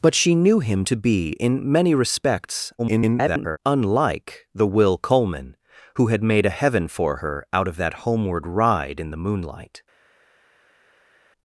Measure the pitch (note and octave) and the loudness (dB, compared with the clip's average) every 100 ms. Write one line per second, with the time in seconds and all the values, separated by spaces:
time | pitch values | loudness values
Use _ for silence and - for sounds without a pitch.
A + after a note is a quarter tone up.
0 | D#3+ - F3+ E3+ F3+ A3 A2+ F#2+ F#2 A#2 | 2 2 2 4 4 4 2 -2 0 0
1 | A#2 G2+ D#2+ - A#2+ C3 C#3 D#3 F3+ C#3+ | 2 2 0 -2 -2 0 0 2 4 2
2 | A#2 - C#3+ G2 - - - - A#2 A2 | 0 0 -2 -2 -4 -10 -10 -6 0 2
3 | A2+ A#2+ A#2 E2 - D#2 C3+ C#3 G#2 A2 | 2 2 0 -2 -4 -4 -2 0 2 2
4 | C#3+ D#2 - - _ G2 G#2 G#2 G2+ F2 | 0 -2 -10 -20 _ -2 0 4 4 2
5 | - C3 G#2+ D2+ C2 - _ - - - | 2 2 2 -4 -12 -20 _ -20 -10 0
6 | A#2 A2 A2 G#2+ G2 - C#3+ A2+ D#2+ - | 0 2 2 2 2 0 0 0 -4 -2
7 | E2 C#2 D#2 D2 - F#2 F#2+ E2 E2 - | -2 -2 -6 -8 -4 -2 -2 -2 -4 -4
8 | A#2 A2+ G2+ E2+ E2+ F#2 A2+ F#2 C#2 C#2+ | -2 -2 -2 -4 -4 0 0 0 -4 -8
9 | D#2+ D#2 F#2+ G2+ D#2+ C2+ - - _ _ | -10 -6 -4 -4 -6 -14 -18 -20 _ _
10 | _ _ _ _ _ _ _ _ _ _ | _ _ _ _ _ _ _ _ _ _
11 | _ _ _ _ | _ _ _ _